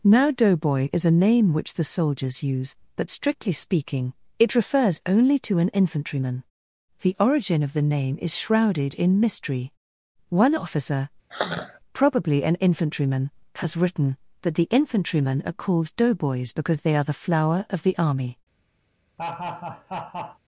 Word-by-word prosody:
Now 245 +8 +7
Doughboy 165 - +2
is 175 - +1
a 165 - +5
name 195 +2 +5
which 155 - -2
the 165 - -1
soldiers 140 -6 0
use, 135 -1 -3 0.2
but - - -2
strictly 285 -9 -1
speaking, 140 -6 -2 0.2
it 230 -2 +4
refers 240 - +2
only 245 +9 +4
to 200 -7 -1
an 170 +2 +3
infantryman. 145 -8 -1 0.6
The 185 +1 +1
origin 200 - +2
of 145 0 -4
the 150 - 0
name 145 -2 -1
is 170 -1 +1
shrouded 205 -11 +1
in 185 +3 +2
mystery. 140 - -1 0.6
One 220 - +4
officer, 145 - -2 0.9
probably 180 - +2
an 165 - +2
infantryman, 150 -7 0 0.2
has 170 -1 -3
written, 155 -7 0 0.2
that 170 -4 -2
the 170 -1 +2
infantrymen 175 - +1
are - - -5
called 165 -4 -2
doughboys 145 - 0
because 155 -1 -1
they 160 -3 +1
are 145 -1 +2
the 145 0 -5
flower 165 +2 +1
of 190 -6 -5
the 185 -2 +1
army. 135 -7 -1
165 Hz, 140 wpm, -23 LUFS, 140-200 Hz, 0.9 s, Now